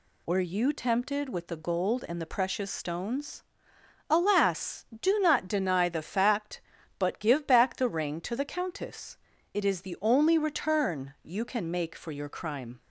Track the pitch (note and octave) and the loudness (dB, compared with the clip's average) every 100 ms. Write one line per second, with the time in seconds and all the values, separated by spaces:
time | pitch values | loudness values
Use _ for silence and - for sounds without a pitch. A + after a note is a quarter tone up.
0 | _ _ - F#3 F3+ F#3+ B3+ D4 B3+ A#3 | _ _ -4 -2 -2 0 0 0 0 0
1 | B3 C#4+ C4+ F#3+ - D#3 E3 E3+ F#3+ B3 | 0 -4 -2 -4 -4 -6 -2 0 0 -2
2 | - E3+ E3 - F#3 - G3 - - F3 | -4 -6 -4 -2 -2 -2 -6 -6 -6 -4
3 | G3 C4 C#4+ - _ _ _ _ _ _ | -4 -4 -6 -14 _ _ _ _ _ _
4 | _ E4 F#4 F#4 G3+ D#3+ - - - A3 | _ 2 4 4 4 0 -8 -12 -16 -4
5 | F#4 G#4 F#4 C4+ F#3 G3+ F#3+ F#3 F3 E3 | 0 4 4 2 2 0 2 2 2 0
6 | - G3 G3+ G#3+ _ - _ _ _ _ | -4 2 2 2 _ -18 _ _ _ _
7 | F#3 - G#3 D4 D4 B3 C4 - B3 E3 | -2 2 2 2 6 6 6 2 -2 0
8 | D3+ D#3 - A#3 C#4+ - F#4 - D#3 - | -2 -4 -6 -4 -4 -4 -4 -4 -10 -10
9 | - - _ _ _ G#3 G3 F#3 F#3+ F3 | -16 -18 _ _ _ -2 0 -2 -6 -4
10 | A3 C4 D#4 E4 D4 D4+ - D#4 B3 D3+ | 2 4 6 4 2 -2 0 2 0 -2
11 | C#3 - D3 F#3 A#3+ B3 E3 F3 E3 - | -8 -12 -8 -6 -4 -4 -2 -2 -2 -6
12 | - C#3+ D3 - E3 C#3+ A#2+ B2+ _ | -8 -6 -6 -6 -6 -4 -8 -12 _